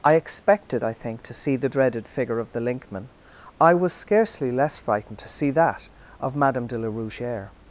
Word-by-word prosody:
I 150 +2 +6
expected, 165 - +2
I 110 - -2
think, 115 +1 -11
to - - -10
see 140 -2 +3
the 135 +1 -2
dreaded 125 -4 0
figure 120 -4 -4
of 115 - -8
the 120 - -4
linkman. 120 -3 -7 0.5
I 165 +2 +8
was 175 -1 +2
scarcely 210 - +3
less 140 +4 +2
frightened 105 0 -4
to - - -11
see 140 +6 +1
that 165 +4 +1 0.3
of 135 - -5
Madame 135 -3 +1
de 120 0 -7
la 115 - -5
Rougierre. 110 -2 -8
125 Hz, 195 wpm, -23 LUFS, 115-145 Hz, 0.5 s, I